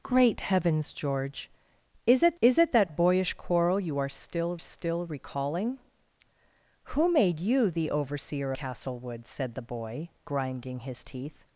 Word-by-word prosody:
"Great 250 -4 +4
heavens, 170 -5 +1
George! 140 -1 -4 0.6
is 250 +6 +7
it 340 0 +5
is 245 +5 +6
it 335 -4 +5
that 200 - +4
boyish 180 +1 +3
quarrel 175 +2 +1
you 160 -7 -3
are 140 0 -1
still 170 +5 -1
still 170 +1 -3
recalling?" 160 - -4 1.1
"Who 335 +4 +2
made 190 - +4
you 225 +2 +2
the 165 -1 -1
overseer 145 -1 -2
Castlewood?" 125 -3 -7
said 125 0 -4
the 130 - -6
boy, 120 +7 -7
grinding 130 -2 -4
his 130 0 -7
teeth. 140 +3 -9
155 Hz, 140 wpm, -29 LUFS, 135-185 Hz, 1.1 s, is